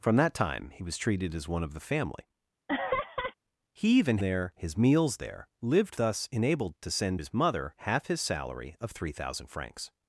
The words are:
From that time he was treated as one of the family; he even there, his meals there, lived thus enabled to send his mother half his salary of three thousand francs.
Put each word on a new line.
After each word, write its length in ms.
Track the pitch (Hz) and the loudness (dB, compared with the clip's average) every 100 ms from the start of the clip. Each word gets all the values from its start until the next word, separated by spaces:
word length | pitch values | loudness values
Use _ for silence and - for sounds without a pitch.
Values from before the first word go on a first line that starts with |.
From 140 | 117 | 6
that 180 | 117 160 | 4 4
time 380 | - 92 60 55 | 2 0 0 -8
he 100 | - | -10
was 140 | 87 - | -8 -2
treated 380 | - 98 92 | 0 0 0
as 120 | 80 76 | -4 -2
one 160 | 85 | -2
of 120 | 80 | -2
the 120 | 76 - | -6 -4
family; 380 | 151 98 - _ _ _ _ - 285 - 523 - - 508 _ _ _ _ | -2 -2 -6 _ _ _ _ -6 -4 -2 -2 -4 -8 -8 _ _ _ _
he 240 | - 214 254 | -2 4 6
even 220 | 160 107 | 6 2
there, 320 | 95 92 90 _ | 2 0 -2 _
his 180 | 85 80 | -6 4
meals 420 | 123 151 160 - | 6 6 4 -2
there, 300 | 57 - - _ | -10 -12 -16 _
lived 380 | 117 170 208 | 2 2 2
thus 340 | - 113 104 - | 0 0 0 -4
enabled 440 | 113 120 160 95 - | 0 2 2 -2 -4
to 80 | 92 | -6
send 300 | - 98 92 | -2 0 -2
his 160 | 73 | -2
mother 420 | 113 170 95 69 _ | 0 0 0 -6 _
half 300 | - 120 - | -2 -2 0
his 120 | 170 | -4
salary 560 | - 82 64 62 64 80 | -2 -2 -4 -8 -10 -8
of 100 | 117 | -10
three 220 | - 82 | -6 -6
thousand 320 | - 67 65 65 | -4 -6 -6 -10
francs. 440 | 80 60 - - _ | -10 -10 -10 -14 _